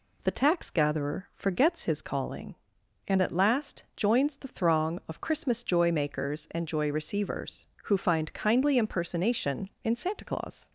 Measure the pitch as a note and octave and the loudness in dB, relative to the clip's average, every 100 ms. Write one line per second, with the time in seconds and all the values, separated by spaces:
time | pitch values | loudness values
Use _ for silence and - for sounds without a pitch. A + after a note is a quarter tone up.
0 | _ _ - - C#4 - - - D3+ D3+ | _ _ -4 2 0 0 -2 0 2 2
1 | C#3+ E3+ - _ G3 F3 D#4 - - D3+ | -2 -4 -8 _ -2 2 2 2 -2 -2
2 | - C#3 B2+ C#3 - - _ _ _ _ | -2 -4 -4 -6 -10 -14 _ _ _ _
3 | - F#3+ F#3 E3 G3+ C4 - - - - | 0 2 2 2 2 2 -4 -16 -18 -2
4 | G3+ A#3 C#4+ - C4 - F3 D#3+ D#3+ E3+ | 2 4 2 -2 -12 0 2 4 2 -4
5 | - - - D#4 - A#3 - F3 E3+ E3 | -8 -8 -2 0 0 -2 2 2 4 2
6 | C#3+ - C#3 D3 - E3+ E3 D#3 D3+ D3+ | 0 -2 -4 -4 -4 -6 -2 0 0 -2
7 | - G3+ F#3 - - - - _ - G3 | -2 -2 -2 -4 -6 -12 -16 _ 0 0
8 | - D#3+ D#3 - G#3 A#3+ C#4+ C4 A3 - | 2 0 -2 -2 2 4 4 2 2 -2
9 | E3+ E3 G3+ A#3+ C#3+ C3 F#3+ _ A3 A#3+ | -2 0 0 0 -2 -4 -6 _ -2 -2
10 | F4 G#4 - - - - - | -2 -4 -4 -4 -4 -10 -16